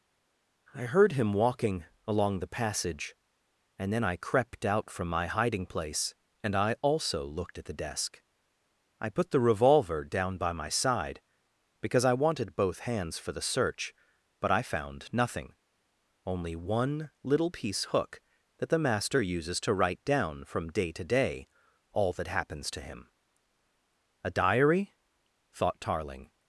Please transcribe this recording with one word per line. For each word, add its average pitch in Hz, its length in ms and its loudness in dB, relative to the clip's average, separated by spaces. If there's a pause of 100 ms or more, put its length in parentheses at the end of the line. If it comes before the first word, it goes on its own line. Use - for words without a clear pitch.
(720)
I 120 100 -6
heard 165 300 4
him 113 180 2
walking 101 540 2 (200)
along 101 340 2
the - 140 -8
passage, 101 640 -4 (640)
and 98 120 -2
then 113 120 0
I 90 140 -2
crept - 480 -2
out 104 240 0
from 87 180 -6
my 85 200 0
hiding 107 380 -2
place - 480 -6 (300)
and 101 120 -2
I 107 260 2
also 143 440 0
looked 80 320 -8
at - 80 -12
the 82 80 -8
desk. - 480 -6 (800)
I 110 100 -4
put - 220 -2
the 143 80 4
revolver 113 680 6
down 92 320 -2
by 87 160 0
my 76 160 -6
side, 92 500 -2 (600)
because 120 240 2
I 127 80 6
wanted 135 420 0
both 95 260 0
hands 98 360 -4
for - 140 -6
the 78 100 -6
search, - 500 -2 (480)
but 95 120 2
I 104 100 4
found 71 500 -8
nothing 110 420 -2 (720)
only 87 320 -4
one 127 520 -2 (140)
little 156 260 2
piece - 440 -4
hook - 320 -2 (360)
that - 120 -6
the 165 80 4
master 127 420 2
uses 90 400 -2
to 113 140 0
write 92 320 2
down 85 360 0
from 85 280 -6
day 90 200 0
to 90 140 -10
day 82 420 0 (460)
all 95 220 2
that 87 140 -6
happens 85 420 -4
to 90 100 -10
him." 64 300 -16 (1120)
"A 95 60 0
diary?" 131 640 4 (580)
thought - 300 0
Tarling. 73 480 -4 (180)